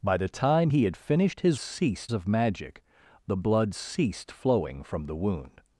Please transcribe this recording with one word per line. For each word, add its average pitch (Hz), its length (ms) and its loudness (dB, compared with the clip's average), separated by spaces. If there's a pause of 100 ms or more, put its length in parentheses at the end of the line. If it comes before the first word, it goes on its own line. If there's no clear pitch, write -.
By 95 140 2
the 95 120 0
time 156 420 2
he 135 160 4
had 95 120 0
finished 180 440 0
his 165 200 2
ceased - 560 -4
of 95 160 -2
magic 107 560 -2 (440)
the 101 100 0
blood 110 360 2
ceased - 560 -4
flowing 76 540 -2
from 80 220 -6
the 76 100 -6
wound. 82 460 -4 (200)